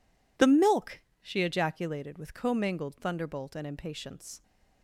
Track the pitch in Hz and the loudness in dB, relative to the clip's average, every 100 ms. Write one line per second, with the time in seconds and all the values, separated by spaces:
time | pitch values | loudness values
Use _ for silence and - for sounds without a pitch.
0 | _ _ _ - 262 285 403 359 - - | _ _ _ 4 6 8 6 4 -2 -18
1 | _ _ - 202 175 185 160 - 170 147 | _ _ -6 -2 0 0 -2 -2 -8 -6
2 | 135 151 175 - 247 233 202 175 143 - | -10 -14 -16 -6 -2 0 -2 -4 -8 -6
3 | 180 170 160 147 135 156 147 143 165 151 | -6 -6 -6 -8 -10 -10 -10 -10 -10 -12
4 | 135 - - - _ _ _ _ | -14 -16 -18 -20 _ _ _ _